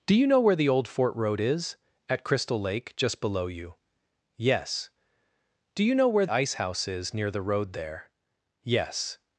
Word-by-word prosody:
"Do 195 - +5
you 265 +5 +6
know 270 -1 +7
where 210 -6 +6
the 150 -4 +2
old 130 -2 +3
fort 125 +3 0
road 105 -2 -1
is, 145 +10 -1 0.3
at 130 - -2
Crystal 125 -4 0
Lake, 100 +5 -5
just 125 -5 0
below 95 -4 -2
you?" 85 -1 -11 0.6
"Yes." - - 0 0.8
"Do 200 - 0
you 245 +5 +4
know 265 -1 +6
where 210 -5 +4
ice 135 0 +1
house 90 +1 -3
is 90 0 -5
near 105 -1 -2
the 100 -1 -5
road 100 0 -2
there?" 80 0 -9 0.5
"Yes." - - -2
115 Hz, 180 wpm, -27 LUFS, 100-155 Hz, 0.8 s, know